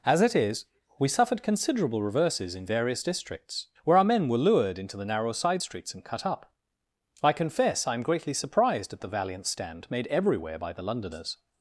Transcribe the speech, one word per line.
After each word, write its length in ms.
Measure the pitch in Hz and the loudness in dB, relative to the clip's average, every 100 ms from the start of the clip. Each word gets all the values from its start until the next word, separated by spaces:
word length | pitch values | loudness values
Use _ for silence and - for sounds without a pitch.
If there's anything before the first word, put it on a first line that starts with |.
As 180 | - 160 | 4 4
it 140 | 233 | 4
is, 300 | 160 104 113 - _ _ _ | 4 2 -2 -10 _ _ _
we 80 | 139 | 2
suffered 360 | - 240 233 | 4 2 2
considerable 580 | - 208 - 254 147 110 | 0 0 0 0 0 0
reverses 540 | 104 113 170 - 92 | 0 2 0 0 -6
in 100 | 92 | -6
various 380 | 92 113 120 123 | -2 0 0 -2
districts, 640 | - 180 - - _ - - _ | -4 -6 -8 -12 _ -12 -12 _
where 140 | - 180 | 4 6
our 60 | |
men 240 | 196 233 139 | 6 4 2
were 100 | 117 | 2
lured 420 | 170 202 98 92 | 4 4 2 -2
into 180 | 95 101 | -8 -6
the 80 | |
narrow 260 | 101 107 117 | -2 -2 -2
side 320 | 110 175 185 | 0 0 0
streets 320 | - 90 - | -4 -10 -12
and 100 | 95 | -14
cut 220 | - 117 - | -10 -6 -4
up. 260 | 156 - _ _ _ _ _ _ _ | -6 -10 _ _ _ _ _ _ _
I 100 | 151 | 2
confess 520 | 147 165 - 254 - - | 2 -2 2 0 0 -2
I 80 | |
am 80 | 120 | -2
greatly 300 | 123 165 - | 0 -2 -2
surprised 640 | 139 143 - 247 139 95 | -6 0 2 2 0 -6
at 80 | 104 | -10
the 60 | 92 | -6
valiant 380 | 101 92 95 - | -4 -4 -6 -8
stand 400 | - 90 80 - | -6 -8 -10 -6
made 160 | 123 117 | -6 -2
everywhere 500 | 147 196 110 80 | 0 2 0 -4
by 160 | 80 85 | -6 -8
the 100 | 85 | -6
Londoners. 540 | 92 120 95 80 82 - _ _ | -4 -4 -6 -8 -10 -12 _ _